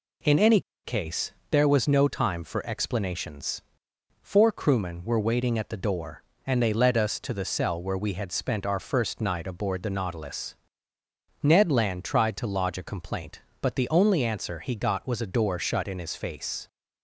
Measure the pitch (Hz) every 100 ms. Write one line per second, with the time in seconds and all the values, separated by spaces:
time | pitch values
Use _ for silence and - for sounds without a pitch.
0 | _ _ 151 147 226 220 - _ - 113
1 | 82 - - _ _ 147 147 143 147 139
2 | 143 - 117 85 82 107 - 110 - 117
3 | 98 87 - 73 - - _ _ _ _
4 | _ _ - 202 220 - - 127 92 85
5 | 92 117 104 120 123 113 104 98 104 90
6 | 78 78 _ _ - 127 117 104 127 117
7 | 107 - - 101 95 - 117 85 92 95
8 | 104 90 98 - - 107 101 98 - 131
9 | 113 - 104 87 82 90 101 92 101 98
10 | 92 82 76 - - - _ _ _ _
11 | _ _ _ _ 143 170 190 127 104 90
12 | - 127 110 101 113 98 92 92 - 98
13 | - 95 78 - _ _ 131 - 123 165
14 | 208 180 117 110 - 85 - 113 117 98
15 | - 117 107 117 107 90 - 101 95 92
16 | 85 - 92 76 - - - _ _ _